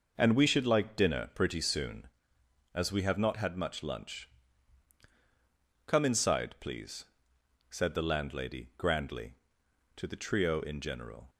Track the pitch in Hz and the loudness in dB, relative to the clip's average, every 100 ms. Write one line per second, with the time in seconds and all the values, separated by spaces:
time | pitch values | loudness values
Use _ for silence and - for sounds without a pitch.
0 | _ - 117 117 147 143 123 110 - - | _ 4 6 6 6 4 4 2 2 4
1 | 92 67 57 - 90 85 - 78 64 55 | 4 4 -4 0 0 2 -2 -2 -4 -8
2 | - _ _ _ _ _ _ 87 90 98 | -18 _ _ _ _ _ _ -4 -2 0
3 | 95 95 110 110 98 87 80 - 76 60 | 0 2 0 0 -4 -2 -6 -6 -8 -8
4 | - - - - _ _ _ _ _ _ | -8 -14 -16 -20 _ _ _ _ _ _
5 | - _ _ _ _ _ _ _ - 151 | -20 _ _ _ _ _ _ _ 0 2
6 | 147 117 - 69 60 - - 60 52 - | 2 2 2 0 -2 -8 -8 -8 -10 -16
7 | - _ _ _ _ _ _ - 87 80 | -18 _ _ _ _ _ _ -2 -2 0
8 | 80 76 71 69 64 64 62 - 87 78 | 0 0 -2 -6 -8 -8 -12 -4 0 0
9 | 69 62 53 - _ _ _ _ _ - | -2 -8 -10 -16 _ _ _ _ _ -10
10 | 87 - - 110 87 80 71 73 73 64 | -10 -8 -2 2 2 2 -2 -6 -6 -8
11 | 58 57 60 | -10 -14 -18